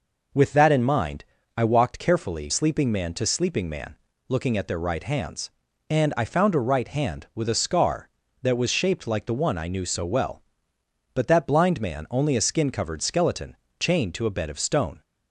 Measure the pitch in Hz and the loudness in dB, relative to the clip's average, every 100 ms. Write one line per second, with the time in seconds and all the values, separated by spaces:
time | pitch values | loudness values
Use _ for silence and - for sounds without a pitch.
0 | _ _ _ 135 135 143 151 139 120 143 | _ _ _ 2 4 6 6 6 2 0
1 | 78 73 - _ _ - 117 117 123 - | -2 -8 -14 _ _ 0 4 4 4 0
2 | - 170 - 80 73 - 156 156 135 101 | 0 0 0 -6 -4 0 0 2 0 0
3 | 85 82 110 - 180 131 87 76 - - | -2 -4 -4 0 -2 -2 -4 -6 -10 -16
4 | _ _ _ 131 135 107 - 87 87 82 | _ _ _ -2 0 -2 -2 -4 -2 -4
5 | 90 143 78 - - _ _ _ _ 156 | -4 -4 -6 -10 -14 _ _ _ _ 0
6 | 151 120 110 165 208 160 117 135 113 143 | 2 0 -2 2 2 2 2 0 0 -4
7 | 127 69 - - 113 113 - 175 110 104 | -4 -4 -10 -4 -2 -2 0 2 2 0
8 | - _ _ _ 127 120 123 - 185 180 | -10 _ _ _ 0 0 0 0 0 -2
9 | - 107 - 120 160 90 85 95 90 - | -2 -4 -2 -2 -2 -2 -4 -4 -4 -4
10 | 87 120 95 - _ _ _ _ _ _ | -2 0 -2 -6 _ _ _ _ _ _
11 | _ - 120 165 - 147 185 135 101 73 | _ -4 4 2 4 2 2 0 -4 -6
12 | 80 123 151 123 - - 147 - 82 80 | -4 0 2 2 0 0 0 -2 -4 -4
13 | - 170 160 - 69 - _ _ - 175 | -4 0 0 -2 -10 -14 _ _ 0 0
14 | 101 - 113 92 78 73 - 151 92 - | -2 -2 -4 -2 -6 -6 -2 0 -2 -6
15 | _ _ _ | _ _ _